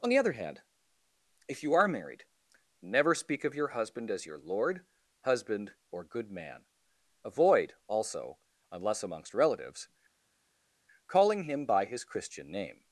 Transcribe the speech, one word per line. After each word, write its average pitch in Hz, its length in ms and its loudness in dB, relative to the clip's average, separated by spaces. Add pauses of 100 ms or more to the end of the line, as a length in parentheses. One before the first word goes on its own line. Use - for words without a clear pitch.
On 240 60 0
the 247 80 6
other 233 140 4
hand, 90 320 -8 (840)
if - 140 -8
you 151 120 0
are 185 140 6
married, 87 360 -6 (580)
never 139 320 2
speak 151 300 -4
of 139 100 -2
your 147 160 -4
husband 113 400 -4
as 95 160 -4
your 76 140 -12
"lord," 113 440 -2 (380)
"husband," 107 540 -2 (160)
or 87 120 -8
"good 110 280 -8
man," 78 340 -12 (580)
avoid, 123 520 4 (100)
also, 92 540 -4 (320)
unless 95 320 -2
amongst 82 320 -10
relatives, 110 540 0 (1160)
calling 202 380 6
him 147 200 -4
by 104 200 4
his 117 180 -8
Christian - 480 -10
name. 90 300 -8 (100)